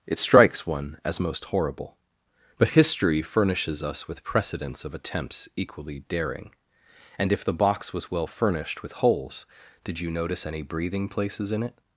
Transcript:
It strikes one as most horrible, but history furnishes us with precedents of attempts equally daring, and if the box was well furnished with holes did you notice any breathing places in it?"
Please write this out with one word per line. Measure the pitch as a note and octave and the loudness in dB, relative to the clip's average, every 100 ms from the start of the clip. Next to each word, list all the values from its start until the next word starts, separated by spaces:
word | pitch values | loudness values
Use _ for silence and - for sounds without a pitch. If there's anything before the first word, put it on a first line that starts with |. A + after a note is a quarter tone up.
| - | -4
It | - | -2
strikes | - A2 A2+ - - | 8 10 10 6 -6
one | D2 C#2+ D#2 | -6 -6 -6
as | D#2 - | -6 -2
most | E2+ D2+ - | -2 -4 -4
horrible, | F#2+ D2+ - - _ _ _ _ _ _ _ | -2 -2 -4 -12 _ _ _ _ _ _ _
but | A2+ | 6
history | D#3 D#3 - F#2 D#2 | 6 6 2 2 2
furnishes | D#2+ A2 G2 F2+ - D2+ | 2 2 2 0 -2 -4
us | D2+ C#2+ - | -4 -6 -8
with | D#2 | -10
precedents | - A2+ - D2+ C#2+ - | 0 0 0 -6 -8 -8
of | D2 | -10
attempts | D2 - F2 C2 - - - | -8 -6 -6 -6 -8 -8 -8
equally | F#2 - D2+ C#2+ - | -8 -8 -10 -12 -6
daring, | E2+ D#2 B1+ - _ _ _ _ - - - | -4 -4 -6 -14 _ _ _ _ -20 -20 -4
and | G2 | 0
if | G2 | 0
the | - | 0
box | E2 G2+ G2+ - | 2 2 2 -4
was | F2+ - | -6 -4
well | F2 D#2 | -4 -4
furnished | - A2 E2 D2+ - | 0 0 0 -4 -8
with | E2+ | -10
holes | - B2 F2 C2+ - - - - _ | 2 2 2 -4 -12 -16 -20 -20 _
did | - E2 | -8 -6
you | E2+ | -4
notice | E2 E2 F2 D#2+ | -4 -2 -4 -6
any | D#2 | -8
breathing | C#2+ D#2+ F2 G2 G2 | -6 -4 -2 -2 -4
places | - G2+ - G2+ | -4 -4 -4 -4
in | G#2+ | -2
it?" | A#2+ _ _ | -4 _ _